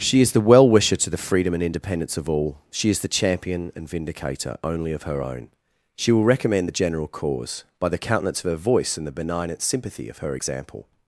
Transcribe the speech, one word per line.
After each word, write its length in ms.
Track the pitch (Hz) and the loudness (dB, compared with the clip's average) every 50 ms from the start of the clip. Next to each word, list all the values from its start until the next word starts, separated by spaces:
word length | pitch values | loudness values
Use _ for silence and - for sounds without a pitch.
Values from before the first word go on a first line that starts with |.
She 180 | - - - 131 | -2 4 4 6
is 120 | 127 113 | 4 6
the 100 | - 117 | 4 2
well 260 | 104 110 120 127 135 | 8 10 10 10 10
wisher 280 | 123 110 104 101 - 98 | 8 6 6 6 4 0
to 160 | 87 - - | 0 0 -4
the 60 | 80 | -4
freedom 360 | 82 - - 98 92 90 90 85 | -8 -4 0 0 2 2 0 0
and 80 | 85 | 0
independence 560 | 87 85 78 80 - 98 92 82 82 - - | -2 -2 -4 -4 -4 -4 -4 -4 -4 -4 -6
of 100 | - 73 | -6 -2
all. 300 | 82 78 76 76 76 71 - _ _ | -2 -2 0 -2 -2 -6 -10 _ _
She 180 | - - - 107 | -8 -2 0 0
is 120 | 98 - | 0 0
the 60 | - | -2
champion 640 | 92 - - 107 95 92 87 - 92 90 87 87 - _ | -4 -2 0 0 0 0 -2 -4 -6 -6 -6 -8 -10 _
and 120 | - 82 | -14 -12
vindicator 720 | 78 90 85 80 76 80 - - 69 69 - - 65 - - - | -8 -8 -6 -6 -8 -8 -6 -6 -6 -6 -6 -8 -10 -8 -6 -6
only 300 | 80 82 82 82 80 78 | -4 -4 -4 -4 -4 -6
of 100 | 76 - | -6 -6
her 180 | 82 73 69 | -6 -6 -4
own. 300 | 67 65 64 60 57 - _ _ _ _ _ _ _ _ _ | -4 -6 -8 -10 -12 -16 _ _ _ _ _ _ _ _ _
She 160 | - - - | -2 2 4
will 100 | 117 110 | 4 6
recommend 460 | 107 117 127 131 - 117 104 95 90 | 6 4 4 4 2 2 2 2 0
the 40 | 85 | 0
general 380 | - - 95 85 82 78 76 - | -2 0 -2 0 0 -4 -6 -6
cause, 560 | - - - 76 69 62 60 - - - - _ _ _ | -8 -4 -4 -2 -2 -4 -6 -8 -10 -14 -14 _ _ _
by 80 | 90 87 | -2 -2
the 100 | 82 85 | -2 -2
countenance 460 | - - 113 87 80 95 76 - - | -2 -2 -2 0 0 -2 -4 -2 -4
of 60 | 90 | -4
her 80 | 82 78 | -4 -2
voice, 400 | 82 120 127 92 67 - - 82 | 0 2 2 2 2 -2 -6 -6
and 80 | 78 | -8
the 40 | 73 | -8
benignant 520 | 67 82 80 82 87 85 87 85 85 - | -6 -6 -6 -4 -4 -4 -4 -6 -6 -6
sympathy 480 | - - - 127 - 101 - - 64 57 | -4 -4 -4 -4 -6 -8 -12 -10 -12 -12
of 80 | - - | -12 -8
her 180 | - 76 67 | -8 -6 -6
example. 540 | 65 - - 69 65 65 - - 50 50 _ _ _ _ | -6 -6 -6 -6 -8 -10 -12 -16 -18 -18 _ _ _ _